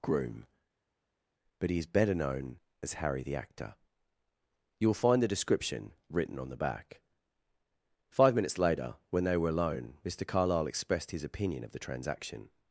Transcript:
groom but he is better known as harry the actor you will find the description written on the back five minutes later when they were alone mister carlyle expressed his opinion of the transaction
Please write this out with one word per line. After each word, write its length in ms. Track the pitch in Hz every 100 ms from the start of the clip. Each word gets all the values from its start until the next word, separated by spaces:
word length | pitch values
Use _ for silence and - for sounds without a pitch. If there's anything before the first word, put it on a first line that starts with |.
groom 460 | - 76 62 55 - _ _ _ _ _ _ _ _ _ _ _
but 100 | 87
he 80 | 87
is 80 | 78
better 260 | 101 107
known 460 | 87 71 67 65 62 _ _
as 120 | -
harry 280 | - 76 67
the 140 | 64 69
actor 380 | - - 53 - _ _ _ _ _ _ _ _ _ _
you 100 | 110
will 160 | 104
find 180 | 120 123
the 40 | 113
description 680 | 98 - 110 - 62 50 - _
written 280 | 80 - 67
on 100 | 65
the 140 | 62
back 360 | 71 52 - - _ _ _ _ _ _ _ _ _ _ _
five 240 | - 135
minutes 240 | 117 95 -
later 380 | 87 78 62 53 _
when 140 | 90
they 140 | 90 87
were 140 | 82
alone 480 | 82 82 69 58 67
mister 220 | - -
carlyle 420 | - 95 90 85 78
expressed 460 | - - 87 -
his 100 | 85
opinion 400 | 71 - 98 67
of 80 | 57
the 80 | -
transaction 680 | - 64 64 65 - 57 50 _ _